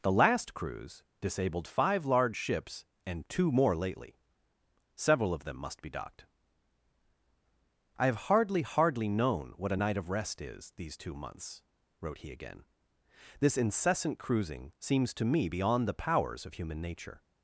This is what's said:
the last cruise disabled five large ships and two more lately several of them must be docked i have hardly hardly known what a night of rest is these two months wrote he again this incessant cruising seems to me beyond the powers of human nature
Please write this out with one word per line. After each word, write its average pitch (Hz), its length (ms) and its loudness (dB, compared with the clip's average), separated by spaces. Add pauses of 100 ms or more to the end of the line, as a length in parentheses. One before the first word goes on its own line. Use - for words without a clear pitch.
the 98 80 4
last 170 440 4
cruise 60 480 -8 (180)
disabled 92 460 -2
five 170 400 0
large 123 280 4
ships - 500 -4 (200)
and 85 240 -6
two 175 220 2
more 123 240 4
lately 90 400 -6 (800)
several 120 360 4
of 73 120 -2
them 71 120 -6
must 69 280 -10
be 73 80 -10
docked - 340 -10 (1700)
i 127 80 2
have 120 260 0
hardly 196 300 4
hardly 123 480 2
known 101 480 2
what 95 160 0
a 95 80 2
night 104 180 2
of 90 140 -4
rest 101 280 -4
is 57 380 -10
these 80 220 -10
two 80 160 -8
months - 480 -12 (360)
wrote 80 200 -8
he 76 120 -12
again 60 340 -14 (760)
this 143 180 4
incessant 135 640 0
cruising 78 600 -2
seems 135 360 2
to 113 100 -2
me 120 240 2
beyond 101 400 2
the - 140 -4
powers 95 440 0
of - 100 -12
human 80 260 -6
nature - 420 -10 (200)